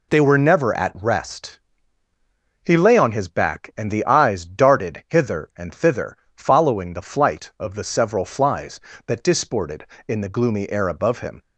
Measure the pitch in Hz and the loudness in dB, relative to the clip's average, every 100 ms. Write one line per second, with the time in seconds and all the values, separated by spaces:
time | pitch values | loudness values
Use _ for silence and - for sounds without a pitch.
0 | _ 151 139 139 143 180 120 - 92 90 | _ 4 6 6 6 4 2 -2 -4 -2
1 | 107 101 - - - _ _ _ _ _ | -2 -2 -4 -16 -18 _ _ _ _ _
2 | _ _ _ _ _ _ - 165 196 240 | _ _ _ _ _ _ 2 4 6 4
3 | 127 107 90 - 87 78 - - 107 107 | 2 -2 -6 -2 -2 -4 -14 -10 -4 -4
4 | - 139 135 95 85 98 135 135 90 71 | 2 2 2 -2 -10 2 4 4 0 -10
5 | _ 165 127 85 - - 87 - 165 113 | _ 0 0 -6 -8 -14 -14 0 0 0
6 | 57 - _ _ - 139 156 104 87 87 | -8 -12 _ _ 2 4 4 -2 -6 -10
7 | - 135 143 80 - _ 92 101 - 127 | -8 0 0 0 -14 _ -10 -8 -4 -2
8 | 113 104 87 - 139 92 73 - - - | 0 -2 -4 -2 -2 -2 -10 -18 -20 -20
9 | - 117 - 165 - 117 78 76 - - | -8 -4 -2 -2 -2 -6 -6 -10 -14 -18
10 | - 110 98 120 117 104 98 104 92 78 | -8 -6 -4 -2 -2 -2 -4 -4 -4 -2
11 | 104 123 76 57 _ | -4 -4 -10 -14 _